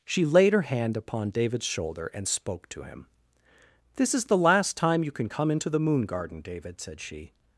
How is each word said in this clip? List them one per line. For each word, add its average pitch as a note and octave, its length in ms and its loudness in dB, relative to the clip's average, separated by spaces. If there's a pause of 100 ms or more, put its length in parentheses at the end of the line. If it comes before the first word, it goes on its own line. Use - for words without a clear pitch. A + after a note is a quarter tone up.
She F3+ 200 2
laid F#3 280 6
her G#3 100 4
hand A#2 340 0
upon G#2+ 320 -4
David's A#2 360 0
shoulder E2 480 -4
and G2 140 -6
spoke - 420 -6
to D2 140 -12
him." C2 240 -16 (880)
This C4 180 0
is B3 120 0
the G#3 120 4
last F3+ 400 4
time E3 260 2
you D3 80 -4
can A2 180 -4
come D#3 240 0
into D#3 180 -2
the D#3 100 0
moon D#3 240 2
garden, F2 380 -6
David," F2 380 -12
said D#2 220 -12
she. D#2 320 -14 (240)